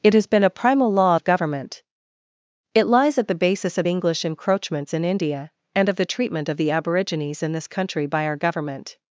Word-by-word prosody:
It 210 0 +7
has 215 -2 +5
been 210 0 +3
a 190 - +6
primal 245 +5 +2
law 190 -3 +5
of 165 - +2
government; 170 - -1 0.9
it 220 -1 +4
lies 265 +4 +4
at 245 - +2
the 190 - -1
basis 185 +1 -1
of 175 -1 +1
English 175 -2 0
encroachments 165 -2 -3
in 165 +1 -2
India, 155 -5 -3 0.2
and 195 +1 +3
of 200 - +1
the 190 - +1
treatment 175 -9 -3
of 155 - -3
the 155 -2 +1
aborigines 160 -2 -2
in 160 0 -2
this 160 -1 -6
country 185 -6 -4
by 155 +1 -2
our 150 -1 -3
government. 155 -4 -5
175 Hz, 205 wpm, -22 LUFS, 155-195 Hz, 0.9 s, It